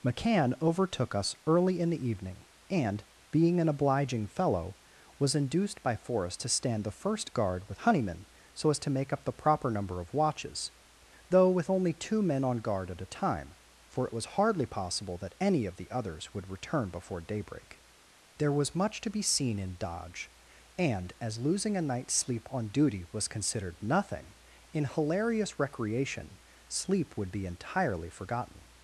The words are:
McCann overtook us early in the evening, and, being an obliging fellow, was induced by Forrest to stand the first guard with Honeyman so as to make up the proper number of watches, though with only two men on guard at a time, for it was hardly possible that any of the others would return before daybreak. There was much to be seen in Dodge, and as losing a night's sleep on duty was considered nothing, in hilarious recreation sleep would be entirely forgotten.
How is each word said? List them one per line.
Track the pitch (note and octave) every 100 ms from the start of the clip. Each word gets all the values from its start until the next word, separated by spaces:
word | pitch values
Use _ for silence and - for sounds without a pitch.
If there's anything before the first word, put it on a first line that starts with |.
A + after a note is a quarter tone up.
McCann | B2+ - - G#3+ B2 -
overtook | D#3+ E3 F#3+ - A#2+
us | G2+ G2 -
early | - E3+ F#3 F3+
in | E3+
the | E3 B2+
evening, | G#2 F#2 F#2 - - -
and, | F#3 A2+ G#2 - - -
being | D3+ E3+ F3
an | D#3+
obliging | C#3+ C#3+ C3+ C#3 A#2+ G#2
fellow, | - F3+ G2 E2+ - - - - -
was | C#3
induced | D3+ C3+ D#3+ G3+ -
by | C3
Forrest | A2 - A#2 F2 -
to | -
stand | - C3 A2
the | G#2
first | - G3 G#3+ -
guard | - G2+ F2+ F#2+
with | G2
Honeyman | - G3 G#2 E2 - - -
so | - D#3
as | D3
to | -
make | C3+ C3+
up | - -
the |
proper | - D3+ D3+ C3
number | G#2 G2 F2+
of | E2+
watches, | C#3 D#3 - - D#2 - - - - - - -
though | F#3 F#3
with | F#3 E3
only | F#3+ F3+
two | - - A3
men | F#3+ C3+
on | C3+ A#2+
guard | A2+ G2 F#2
at | F2+
a | A2+
time, | - F#3+ F2+ C2+ - - - -
for | - B2
it |
was | A2+ - -
hardly | G#3+ F#3+
possible | A#2 - F2+ - F#2+ F2
that | F#2+ -
any | G3 E3+ G2
of | F2+
the | F#2
others | B2 G#2 D#2+ -
would | G2+ F#2
return | F#2+ - D#3 G#2
before | E2+ - F2+
daybreak. | E2 G#2 - - - - - - - - - -
There | D3
was | C#3+ C#3+
much | E3+ G#3 -
to | A3
be | G#3+
seen | F#3+ - C3+ G2+
in | F#2+ F2+
Dodge, | F#2 E2+ E2+ - - - - - - -
and | E3+ G2 F2+ -
as | A#2 A2
losing | C3+ G3 A3 G3
a |
night's | D3+ B2 C3
sleep | - - A#2 -
on | C3 A2
duty | C3+ D3 G2+ F2
was | G#2+ -
considered | A2 - A#2 F#2+ E2+
nothing, | G2+ F3 - C#2+ - - - - -
in | D#3+ C#3+
hilarious | - D3+ F3+ A3+ A3+ G3 -
recreation | C#3 - A2 A#2 C#3 - - - - - -
sleep | - - F#3+ - -
would | F#2+
be | G2+
entirely | F#2 F2 - F#3+ E3 F2 E2
forgotten. | - F#2+ A#2+ G#2 - - -